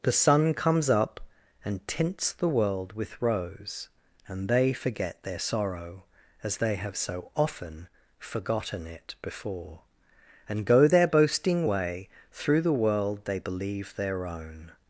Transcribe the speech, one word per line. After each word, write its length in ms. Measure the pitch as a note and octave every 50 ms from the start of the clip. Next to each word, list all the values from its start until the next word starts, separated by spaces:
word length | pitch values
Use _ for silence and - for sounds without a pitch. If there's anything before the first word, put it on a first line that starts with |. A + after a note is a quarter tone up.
| -
The 80 | B2+
sun 440 | - - - D#3 C#3+ D3+ D#3 D#3+ D#3
comes 340 | - - D#3+ D#3+ E3 D3+ C3+
up 300 | A#2 G#2 A2 - - - - - _ _ _ _ _ _ -
and 240 | G2+ G2+ - -
tints 460 | - - - D#3+ E3+ F#3+ - - - -
the 160 | - F3+ E3+
world 440 | D3 A#2+ G#2 G2+ G2 F#2+ F#2 F#2 G2+
with 280 | G#2+ G#2+ - - -
rose, 680 | A#2+ A#2 A2 F#2+ F2+ F2 E2+ F2+ F#2+ - - - - - _ _ _ _ _ _ _
and 220 | - F#2+ F#2+ F#2+ G2
they 240 | A#2+ B2+ C3 C3 B2+
forget 480 | - - B2+ G#2+ - G2 E2+ - _
their 160 | - F#2+ F#2
sorrow, 680 | E2+ - - - A2 G#2 G2 F2+ F2 E2+ E2+ F#2 F#2+ - _ _ _ _ _ _ _
as 160 | - G#2 -
they 180 | - A2+ A2 G#2
have 220 | F#2 F#2+ G#2 G2
so 320 | - - - F#2 F2+ - - _
often 520 | - D3+ D#3 - - - E2 D#2 D#2 E2+ - _ _ _ _ _
forgotten 680 | _ - - - A2+ F#2 - A2+ A2 - - - F#2 D#2+
it 260 | E2 E2 - _ - - _
before, 600 | - - - - - G#2+ G2 F2 E2+ E2 D#2+ - _ _ _ _ _ _ _ _ - - - - _ -
and 180 | G#2+ G#2+ G#2
go 220 | G2 A#2+ B2+ D3
their 220 | D3+ F3+ F3 F3 E3
boasting 600 | E3 D3+ D#3 D3 - - - F#3+ F3 F3 E3
way 440 | C#3+ G2 G2 F2+ F2 F2 F2+ G2 _ - - - _
through 300 | - - - - D3 D#3+
the 160 | E3 E3+ D3+
world 480 | B2 A2 G#2+ G#2+ G#2 G2+ G2+ G#2 G2+ -
they 160 | - G2 F#2+
believe 560 | - F#2+ F#2 F#2 G2 G2 G2+ G2 G2 - -
their 300 | - G2+ G2 F#2+ F#2 F2+
own. 460 | F2 E2+ E2 D#2+ D#2+ D#2+ D#2+ D#2 E2+ - _ _